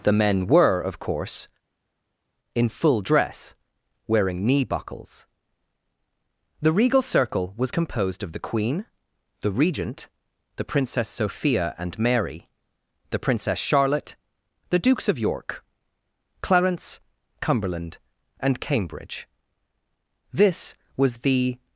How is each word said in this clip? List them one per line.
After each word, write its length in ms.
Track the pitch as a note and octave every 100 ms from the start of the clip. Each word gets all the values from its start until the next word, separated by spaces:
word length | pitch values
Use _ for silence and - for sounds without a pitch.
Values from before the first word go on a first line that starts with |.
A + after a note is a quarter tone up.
The 80 | -
men 360 | G#2 G#2 G2 F#2
were, 340 | D#3+ C#3 F#2
of 160 | F#2 -
course, 500 | - D2+ F#2 - - _ _ _ _ _ _ _ _ _ _
in 140 | A#2+ A#2+
full 320 | - D#3+ A#2
dress, 540 | F#2 D3 F2 - - - _ _ _ _ -
wearing 360 | A2 F#2+ F2+
knee 200 | G#2+ C#3
buckles. 640 | A#2+ E2+ - - G#2+ - - _ _ _ _ _ _ _ _ _ _ _ _ _
The 120 | D3+
regal 300 | E3 A#3+ C4+
circle 520 | - D3+ B2+ G2 F2+ G2+
was 140 | B2+
composed 560 | - E3 A#2+ F#2+ F#2
of 80 | F2+
the 140 | D#2+ -
Queen, 400 | A2+ G#2+ D#3+ A3+ _ _ _ _ _
the 100 | G#2
Regent, 560 | G2 E3+ A#2+ F2+ C3+ - _ _ _ _ -
the 80 |
Princess 460 | - C#3+ C3 - A2+
Sophia 640 | - G#2+ - D3 A2 E2+ -
and 200 | F2+ E2+
Mary, 500 | A#2 B2 E2 D#2+ _ _ _ _ _ _ _
the 100 | G#2+
Princess 380 | - A#2 - F#2
Charlotte, 580 | - C#3+ C#3 C#3+ - - _ _ _ _ _
the 80 | F3
Dukes 320 | B3+ B3+ -
of 80 | C#3
York, 440 | G#2 C#2 - - _ _ _ _ _ _ _ _
Clarence, 600 | - F#3 F#3 F3+ - - _ _ _ _
Cumberland, 560 | - B2+ F#2+ F2 E2+ - _ _ _ _
and 200 | C3+ B2+
Cambridge. 680 | - C3+ F#2 - - - - _ _ _ _ _ _ _ _ _ _
This 420 | B2+ G3+ F3 - - _ -
was 220 | C3+ A#2
the 440 | C#3+ C3 B2+ B2 _